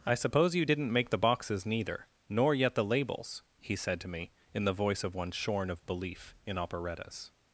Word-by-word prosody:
"I 120 Hz, -, +3 dB
suppose 160 Hz, +8 st, +4 dB
you 170 Hz, -2 st, +4 dB
didn't 150 Hz, -6 st, +2 dB
make 120 Hz, 0 st, +3 dB
the -, -, +2 dB
boxes 110 Hz, -4 st, +2 dB
neither, 110 Hz, 0 st, -2 dB, 0.2 s
nor 125 Hz, +8 st, +5 dB
yet 130 Hz, -2 st, +3 dB
the 115 Hz, -, +2 dB
labels," 140 Hz, +6 st, -1 dB, 0.2 s
he -, -, -3 dB
said 90 Hz, -2 st, -2 dB
to 90 Hz, -, -10 dB
me 85 Hz, -1 st, -7 dB, 0.2 s
in 105 Hz, -, -1 dB
the 100 Hz, -, +4 dB
voice 100 Hz, +1 st, 0 dB
of 95 Hz, -2 st, -3 dB
one 90 Hz, -1 st, -4 dB
shorn 100 Hz, 0 st, -1 dB
of 90 Hz, 0 st, -7 dB
belief 90 Hz, -1 st, -7 dB
in 100 Hz, -, -5 dB
operettas. 85 Hz, -1 st, -6 dB
105 Hz, 205 wpm, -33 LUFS, 90-120 Hz, 0.2 s, nor